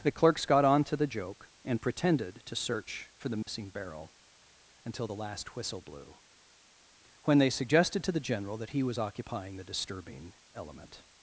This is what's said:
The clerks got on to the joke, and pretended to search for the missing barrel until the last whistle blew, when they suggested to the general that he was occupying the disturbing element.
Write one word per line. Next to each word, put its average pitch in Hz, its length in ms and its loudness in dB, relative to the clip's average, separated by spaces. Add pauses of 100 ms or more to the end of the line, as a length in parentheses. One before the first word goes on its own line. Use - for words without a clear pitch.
The 147 80 4
clerks - 360 4
got 143 180 6
on 139 200 6
to 151 120 -2
the 147 80 2
joke, 104 440 -8 (140)
and 123 180 0
pretended 120 640 0
to - 100 -10
search - 600 -6
for - 140 -6
the 117 80 -2
missing 107 320 -6
barrel 85 420 -10 (720)
until 113 240 -4
the 104 100 -6
last 104 420 -8
whistle 113 240 -8
blew, - 380 -16 (1040)
when 143 140 6
they 135 100 6
suggested 151 560 4
to 185 80 0
the 160 80 0
general 104 380 -4
that 113 100 -8
he 139 120 -2
was 123 160 0
occupying 104 600 -6
the 92 80 -12
disturbing 87 680 -10 (200)
element. 76 480 -14 (200)